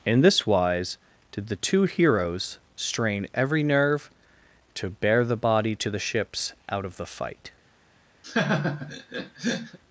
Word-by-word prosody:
In 115 +5 +4
this 195 - +7
wise 90 -3 +2 0.3
did 105 +1 -9
the 105 - -3
two 190 - +2
heroes 145 - +2 0.2
strain 100 -4 -1
every 135 +6 +2
nerve 145 0 +2 0.7
to 95 - -5
bear 110 +5 +3
the 120 0 0
body 110 -1 +2
to 105 +1 -3
the 105 - -4
ships - - -2 0.2
out 100 0 -4
of 90 -2 -11
the - - -8
fight. - - -10
110 Hz, 125 wpm, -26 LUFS, 100-140 Hz, 0.7 s, this